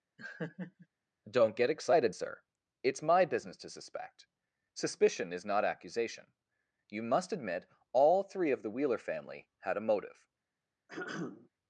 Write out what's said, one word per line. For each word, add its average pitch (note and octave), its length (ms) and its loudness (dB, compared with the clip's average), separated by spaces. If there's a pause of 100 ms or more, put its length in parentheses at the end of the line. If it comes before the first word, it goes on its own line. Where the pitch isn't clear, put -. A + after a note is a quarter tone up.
(1300)
"Don't A2 280 4
get B2 140 2
excited, B2 440 4
sir. - 300 -8 (400)
It's C3 180 0
my E3+ 240 6
business F#2+ 340 -4
to E2 100 -14
suspect. - 580 -14 (460)
Suspicion D3 640 0
is F2+ 100 -6
not G#2 220 2
accusation. F2+ 680 -4 (560)
You G#2+ 140 -8
must C#3+ 320 -2
admit G2 340 -6 (240)
all D#3+ 320 4
three F#3 280 0
of A2+ 100 0
the A2 80 -6
Wheeler A#2+ 280 -2
family D2 600 -10
had F#2 180 -4
a G#2 80 -4
motive. - 460 -2 (1400)